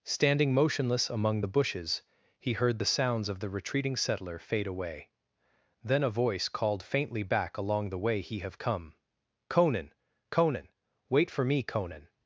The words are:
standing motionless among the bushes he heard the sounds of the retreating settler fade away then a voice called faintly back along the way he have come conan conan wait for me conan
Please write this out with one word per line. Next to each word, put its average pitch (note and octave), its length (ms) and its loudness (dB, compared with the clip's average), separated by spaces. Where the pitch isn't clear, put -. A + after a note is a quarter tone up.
standing C#3+ 500 4
motionless B2+ 560 2
among G#2+ 320 0
the G2+ 80 0
bushes F#2+ 560 -2
he B2 140 -2
heard A#2+ 260 2
the G#2 80 -2
sounds A#2 440 0
of F#2 120 -4
the G#2+ 80 -4
retreating C3 480 -4
settler F2+ 420 -4
fade G#2 280 -2
away F2+ 420 -6
then C3 200 2
a B2+ 80 2
voice A2 380 0
called G#2 340 -2
faintly C#3 400 -2
back G2 340 0
along G#2 320 -2
the F#2 100 -4
way G#2+ 220 0
he G2 200 -8
have F#2 180 -10
come F#2 360 -4
conan C3 440 2
conan D#3 380 0
wait D3+ 220 2
for C3+ 140 -2
me C#3 180 2
conan E2 460 -6